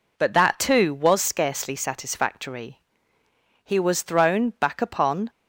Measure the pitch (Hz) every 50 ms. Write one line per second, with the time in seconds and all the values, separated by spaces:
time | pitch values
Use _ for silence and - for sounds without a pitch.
0 | _ _ _ _ 156 135 104 - 180 - - _ - - 269 247 196 156 143 139
1 | 147 165 190 196 - - - - 160 139 139 - - - 139 - - - 131 -
2 | - 135 - - 147 117 - _ - 139 127 123 117 123 135 _ _ _ _ _
3 | _ _ _ _ _ _ _ _ _ _ _ _ _ - - 190 175 180 180 -
4 | - - 170 170 165 165 180 214 240 240 - _ - 143 - - 233 - - -
5 | 151 135 143 180 214 233 _ _ _